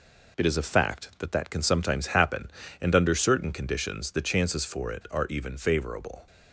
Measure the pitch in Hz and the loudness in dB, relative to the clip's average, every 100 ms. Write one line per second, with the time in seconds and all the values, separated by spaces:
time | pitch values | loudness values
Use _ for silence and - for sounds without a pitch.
0 | _ - - - 85 78 73 - 55 - | _ -20 -14 0 2 2 2 2 2 -4
1 | - - 92 80 - 82 80 85 85 71 | -14 -10 -4 -4 -2 -2 2 2 2 -2
2 | - 98 85 - - - - - 90 90 | 0 2 2 0 -10 -16 -18 -4 4 6
3 | 85 82 - 127 80 76 67 67 - 50 | 6 2 4 2 0 -6 -4 -4 -4 -6
4 | - - - 95 87 76 - 67 60 58 | -4 -4 0 0 2 0 -4 -4 -6 -8
5 | - 78 73 76 65 64 - 80 62 53 | -6 -4 -2 -4 -6 -2 2 2 0 -8
6 | - - - - _ | -10 -14 -20 -20 _